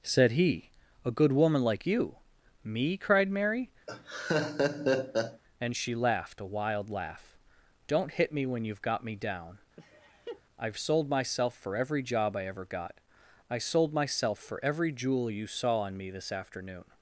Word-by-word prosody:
Said 130 Hz, -4 st, +7 dB
he: 175 Hz, +8 st, +3 dB, 0.4 s
"A 125 Hz, -, +1 dB
good 150 Hz, +4 st, +5 dB
woman 145 Hz, 0 st, +6 dB
like 115 Hz, -4 st, +1 dB
you" -, -, +1 dB, 0.5 s
"Me?" 125 Hz, -, -1 dB
cried 195 Hz, -1 st, +5 dB
Mary. 210 Hz, +5 st, 0 dB, 1.9 s
And 120 Hz, 0 st, -2 dB
she 120 Hz, -, -1 dB
laughed, 115 Hz, -1 st, 0 dB
a 100 Hz, -, -8 dB
wild 105 Hz, +1 st, -3 dB
laugh. 100 Hz, -, -7 dB, 0.6 s
"Don't -, -, +1 dB
hit -, -, +2 dB
me 140 Hz, -3 st, -1 dB
when 120 Hz, -3 st, -3 dB
you've 105 Hz, -2 st, -6 dB
got 115 Hz, +1 st, -1 dB
me 110 Hz, -1 st, -6 dB
down! 100 Hz, -3 st, -7 dB, 1.0 s
I've 110 Hz, -2 st, -5 dB
sold 155 Hz, -2 st, +2 dB
myself 125 Hz, -3 st, +1 dB
for 95 Hz, 0 st, -6 dB
every 135 Hz, +3 st, 0 dB
job 110 Hz, -5 st, 0 dB
I -, -, -3 dB
ever 95 Hz, 0 st, -8 dB
got; 85 Hz, -2 st, -8 dB, 0.5 s
I 120 Hz, -, -2 dB
sold 160 Hz, +7 st, +3 dB
myself 145 Hz, -8 st, +1 dB
for -, -, -10 dB
every 160 Hz, +4 st, +1 dB
jewel 130 Hz, -3 st, 0 dB
you 105 Hz, +1 st, -6 dB
saw 115 Hz, +1 st, +1 dB
on 100 Hz, -2 st, -5 dB
me 95 Hz, -1 st, -9 dB
this 95 Hz, -1 st, -9 dB
afternoon. 95 Hz, -1 st, -9 dB
120 Hz, 160 wpm, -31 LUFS, 105-145 Hz, 1.9 s, Said